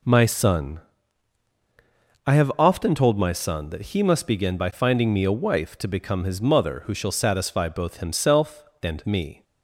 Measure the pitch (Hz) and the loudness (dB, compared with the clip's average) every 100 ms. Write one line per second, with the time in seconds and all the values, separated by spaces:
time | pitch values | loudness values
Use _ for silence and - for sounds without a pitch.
0 | 123 120 113 - 107 85 69 82 _ _ | 4 4 4 2 2 2 -4 -12 _ _
1 | _ _ _ _ _ _ _ _ _ _ | _ _ _ _ _ _ _ _ _ _
2 | _ _ - 143 139 - 233 285 - 147 | _ _ 2 4 4 4 4 4 0 2
3 | 127 101 90 85 - 78 76 82 104 196 | 2 2 -2 -2 -4 -6 -6 -12 -6 -2
4 | 202 165 - 104 95 90 90 - 127 123 | 2 0 0 -2 -2 -2 -4 -2 0 2
5 | 113 101 95 107 214 80 80 - 98 92 | 2 2 0 0 -2 -2 -4 -10 -6 -6
6 | - 95 92 92 120 151 82 64 - 98 | -4 -4 -4 -2 2 2 0 -6 -8 -6
7 | 101 - 113 95 - - 85 80 87 - | -4 -2 -2 -2 -4 -4 -4 -4 -8 -6
8 | 85 - 147 147 156 - _ _ 87 80 | -8 -2 2 2 0 -8 _ _ -8 -6
9 | - 101 73 - _ _ | -4 -4 -4 -12 _ _